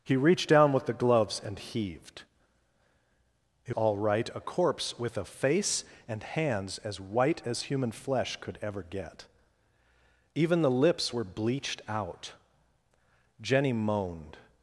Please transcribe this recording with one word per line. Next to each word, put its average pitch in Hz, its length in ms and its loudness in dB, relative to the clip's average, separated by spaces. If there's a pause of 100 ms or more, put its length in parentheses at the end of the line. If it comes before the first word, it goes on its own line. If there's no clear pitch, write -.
He 135 120 2
reached 156 340 4
down 151 240 8
with 131 120 2
the 120 80 -2
gloves 117 500 4
and 98 160 -8
heaved. - 640 -8 (1400)
It 120 100 -6
all 110 260 2
right 107 380 2
a 113 60 -8
corpse - 580 -2
with 120 180 -4
a 98 80 -4
face - 580 -2 (240)
and 107 160 -8
hands 107 560 -4
as 101 220 -10
white 120 440 0
as 117 180 -4
human 135 280 -2
flesh 120 460 -4
could - 240 -12
ever 101 220 -8
get. 85 420 -12 (1080)
Even 165 260 2
the 143 100 4
lips 135 440 2
were 120 120 -4
bleached 110 640 -4
out. 107 440 -8 (1080)
Jenny 131 320 2
moaned. 98 680 -4 (240)